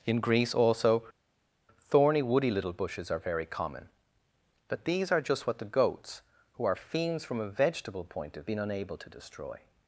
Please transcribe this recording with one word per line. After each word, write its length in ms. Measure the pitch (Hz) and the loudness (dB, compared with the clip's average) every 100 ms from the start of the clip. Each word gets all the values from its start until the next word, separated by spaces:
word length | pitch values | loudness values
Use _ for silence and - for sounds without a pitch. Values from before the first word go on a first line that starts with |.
| - | 0
In 120 | 113 | 0
Greece, 360 | 107 117 120 | 4 2 2
also, 480 | 120 117 113 117 113 - _ _ _ _ _ _ _ | 4 4 4 4 4 -2 _ _ _ _ _ _ _
thorny, 440 | _ 147 143 151 | _ 4 6 4
woody 300 | 123 131 131 | 2 2 2
little 220 | 98 90 | 0 -2
bushes 360 | 90 92 - 87 | -4 -6 -6 -4
are 80 | 82 | -4
very 260 | 90 82 | -2 -4
common. 420 | 80 - 80 65 - _ _ _ _ _ _ _ _ | -4 -6 -6 -6 -16 _ _ _ _ _ _ _ _
But 160 | 127 | -6
these 260 | - 180 190 | -2 -2 2
are 120 | 170 | 0
just 260 | 143 135 - | 2 -2 -2
what 120 | 113 | -6
the 120 | 104 | -2
goats, 500 | 131 110 80 - - _ _ _ | 2 2 0 -14 -18 _ _ _
who 120 | - | -4
are 100 | 110 | -2
fiends 480 | 92 - 160 170 160 | -2 -4 -4 -2 -4
from 160 | - 120 | -4 -6
a 100 | 107 | -4
vegetable 540 | 101 143 165 - 95 | 0 0 0 -10 -10
point 320 | 85 90 76 | -10 -10 -10
of 140 | 76 | -10
been 140 | 73 107 | -6 -4
unable 400 | 104 98 98 80 | -2 -4 -6 -10
to 100 | - | -14
destroy. 500 | 57 - - 71 58 _ _ | -18 -18 -12 -12 -12 _ _